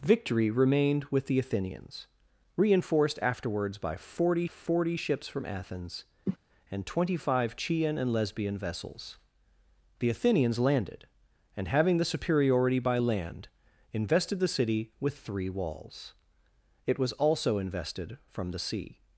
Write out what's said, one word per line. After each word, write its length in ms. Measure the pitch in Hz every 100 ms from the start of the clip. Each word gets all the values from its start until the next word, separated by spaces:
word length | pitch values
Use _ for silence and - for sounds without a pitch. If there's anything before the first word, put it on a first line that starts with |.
Victory 480 | 143 233 - 113 110
remained 540 | 113 131 143 143 143
with 220 | 139 135 -
the 100 | 131
Athenians. 680 | - 107 92 69 - - - _ _ _ _
Reinforced 640 | - 208 190 - 156 147 -
afterwards 560 | 120 123 120 104 101 101
by 180 | 82
forty 520 | - - - 170 170
forty 540 | 170 - - 170 170 170
ships 320 | - 139 -
from 180 | - -
Athens, 580 | 95 95 92 90 - - _ - 185 _ _ _
and 140 | 98
twenty 320 | 95 - 175 170
five 400 | - 127 120 -
Chian 400 | - 165 156 151
and 140 | 127
Lesbian 440 | 113 107 - 101 101
vessels, 580 | 95 87 95 - - - _ _ _ _ _ _ _ _
the 100 | 117
Athenians 500 | 113 240 202 120 117
landed, 480 | 127 143 98 - - _ _ _ _
and 140 | - 90
having 280 | 135 175 175
the 80 |
superiority 760 | - - - 156 139 127 127 127
by 200 | 127 123
land 520 | 120 104 85 120 - _ _ _ _
invested 480 | 110 104 170 - 190
the 80 | 180
city 440 | - 113 110 110 _
with 160 | 143 139
three 340 | - 98 92
walls; 640 | 95 85 78 - - - _ _ _ _ _ _ _ -
it 120 | 131
was 140 | 127
also 440 | - 151 156 131 104
invested 600 | 95 92 80 - 85 123 _
from 220 | - 90
the 80 | 90
sea. 420 | - 110 - - _